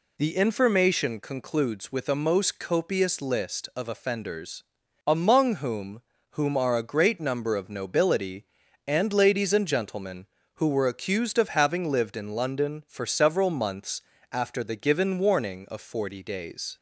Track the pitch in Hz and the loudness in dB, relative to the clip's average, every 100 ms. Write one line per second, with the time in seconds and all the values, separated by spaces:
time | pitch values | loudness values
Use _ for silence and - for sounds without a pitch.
0 | _ - 151 170 208 214 254 190 185 - | _ -4 -2 2 0 4 4 6 4 2
1 | 131 110 - 135 - 156 131 104 - 131 | -2 -4 -8 -10 -2 0 0 -2 -6 -4
2 | 135 143 156 180 196 - - 170 165 190 | -2 0 2 2 0 -6 -2 -2 0 0
3 | 185 - 135 120 90 - - - 110 110 | 0 0 -2 -2 -2 -8 -8 -8 -6 -6
4 | 127 117 95 82 85 - _ _ _ _ | -4 -4 -6 -8 -10 -14 _ _ _ _
5 | - 160 180 262 262 170 131 110 98 107 | 0 2 6 6 4 0 -2 -4 -6 -12
6 | _ _ _ - 147 143 127 120 117 147 | _ _ _ -2 0 2 2 0 0 2
7 | 190 208 151 120 113 104 95 101 95 143 | 2 2 -2 -2 0 -2 -2 -8 -2 2
8 | 185 123 95 95 _ _ _ _ - 151 | 4 2 -2 -8 _ _ _ _ -2 0
9 | 208 202 196 202 196 208 185 135 104 104 | 2 4 4 4 2 0 2 -2 -2 -8
10 | 95 92 95 _ _ _ 156 139 131 120 | -8 -12 -16 _ _ _ 2 4 2 0
11 | - 202 233 - 214 156 147 175 170 135 | -2 -2 2 0 2 2 2 2 0 0
12 | 110 110 104 107 131 135 147 151 - - | 0 -4 -6 -4 -2 -2 -2 -4 -14 -8
13 | - - 151 165 190 151 107 98 - - | -6 4 4 4 0 0 -2 -2 -8 -12
14 | _ _ _ 127 120 131 107 110 143 147 | _ _ _ -6 -4 -4 -4 -2 0 2
15 | 190 185 196 180 107 92 98 107 - 117 | 0 2 2 2 0 -8 -12 -14 -8 -6
16 | 101 98 92 98 85 - - - | -4 -6 -8 -8 -8 -10 -12 -12